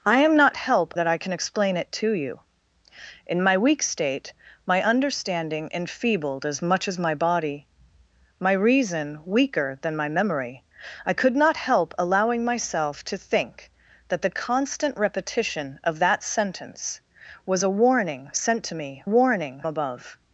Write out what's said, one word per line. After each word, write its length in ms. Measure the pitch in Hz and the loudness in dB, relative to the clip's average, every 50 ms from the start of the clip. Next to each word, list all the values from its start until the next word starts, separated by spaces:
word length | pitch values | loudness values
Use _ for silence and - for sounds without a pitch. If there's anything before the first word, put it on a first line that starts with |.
| _ | _
I 180 | 208 226 262 | 4 4 6
am 140 | 294 320 320 | 6 6 6
not 220 | 294 285 262 - | 6 6 4 4
help 400 | - - 254 254 196 165 - | 0 -2 2 2 2 2 0
that 140 | - 170 170 | -2 -2 0
I 100 | 165 165 | 0 0
can 140 | 160 - 190 | 0 -2 -6
explain 460 | 180 165 - - _ 220 202 196 185 | -4 -4 -6 -6 _ 0 0 0 0
it 160 | 175 - _ - - | -2 -4 _ -6 -4
to 80 | - 220 | -2 0
you. 300 | 220 175 139 127 - - _ _ _ _ _ _ _ _ _ _ _ - - - - - _ | 0 -2 -2 -6 -8 -10 _ _ _ _ _ _ _ _ _ _ _ -20 -20 -20 -20 -20 _
In 180 | - - 175 185 | -2 0 2 4
my 120 | 196 190 | 4 4
weak 240 | 190 220 277 311 285 | 4 4 2 2 2
state, 520 | - - - - 160 139 131 139 - - - _ _ - - _ _ | -2 -6 -4 -4 -4 -4 -4 -6 -10 -14 -20 _ _ -20 -20 _ _
my 160 | - 180 190 | 0 0 2
understanding 880 | 185 214 233 254 269 285 269 - - 202 180 170 165 156 156 151 156 143 | 2 2 2 2 2 0 -2 -4 -4 -4 -4 -4 -2 -4 -4 -6 -6 -6
enfeebled 720 | - 175 175 165 - - - 240 220 175 147 143 135 135 - | -6 -6 -6 -6 -8 -4 -2 0 0 0 -2 -4 -4 -4 -4
as 160 | 147 147 - | -6 -4 -4
much 280 | 175 170 185 185 - 202 | 0 0 0 0 0 -6
as 100 | 185 175 | -4 -2
my 160 | 175 160 156 | -2 -2 0
body 540 | 143 170 170 175 175 160 147 143 147 _ _ _ _ - _ _ _ _ _ _ _ _ _ _ _ | 0 0 2 2 0 0 -4 -6 -8 _ _ _ _ -20 _ _ _ _ _ _ _ _ _ _ _
my 100 | 180 185 | 0 2
reason 680 | 196 190 202 226 262 277 254 190 170 156 147 147 147 151 | 2 4 4 4 4 4 2 0 -2 -4 -4 -4 -8 -10
weaker 560 | 156 180 196 240 277 269 - 165 143 135 135 135 | -8 0 2 2 2 2 0 -2 -2 -2 -6 -6
than 120 | - 165 156 | -4 -4 -2
my 140 | 156 151 147 | -2 -2 0
memory, 560 | 151 175 208 208 165 139 127 120 135 - _ _ _ - - - - - - | 0 0 0 0 0 -2 -4 -6 -10 -16 _ _ _ -20 -18 -18 -18 -8 -4
I 80 | 185 | -4
could 240 | 185 - - 254 233 | -2 2 2 2 4
not 180 | 285 302 320 302 | 4 4 4 2
help 400 | - - 254 254 196 165 - - | 0 0 2 2 2 2 0 -2
allowing 460 | - 180 175 190 196 214 233 240 233 | -4 0 2 2 2 2 2 0 0
myself 600 | 233 240 240 226 - - - 165 156 147 143 - - | 0 -2 -2 -4 -4 -4 -2 -2 -2 -2 -4 -8 -8
to 120 | - 202 | -10 -10
think 540 | 190 - _ - 196 135 107 - - - _ _ _ _ _ - _ _ _ | -10 -4 _ 0 0 0 -2 -10 -20 -20 _ _ _ _ _ -20 _ _ _
that 120 | 180 165 | -4 -2
the 140 | - 185 - | -2 -2 -2
constant 600 | - - - 240 262 277 269 - - 302 285 - | -4 -2 0 0 0 0 -2 -2 -2 -2 -4 0
repetition 840 | 196 208 190 - 190 - - - - 214 - - 160 143 135 139 - - | 0 -2 0 0 -4 -8 -2 -2 -2 -2 -2 -4 -6 -8 -8 -10 -4 -4
of 160 | 170 160 156 | -4 0 2
that 240 | 180 180 208 - - | 2 2 2 0 -2
sentence 720 | - - 226 208 196 170 - 131 - - - - - - - _ _ _ _ - - - - _ | -4 -2 -2 -2 -2 -4 -10 -14 -14 -14 -10 -10 -10 -10 -12 _ _ _ _ -20 -20 -20 -14 _
was 180 | - 190 180 | -2 0 2
a 80 | 190 190 | 2 0
warning 600 | 196 202 233 254 262 247 202 165 143 127 135 139 | 2 4 4 4 4 4 2 0 -4 -8 -10 -8
sent 320 | - - - 233 226 226 - | -8 -4 0 0 0 0 -2
to 100 | - 175 | -8 -8
me 300 | 160 151 139 135 131 - | -8 -8 -10 -12 -10 -4
warning 600 | 196 214 240 254 262 240 185 160 135 127 139 147 | 2 4 4 4 4 2 0 -2 -6 -8 -6 -6
above. 500 | 160 151 156 147 131 123 123 - - - _ _ _ | -4 -2 -2 -4 -4 -4 -8 -12 -20 -20 _ _ _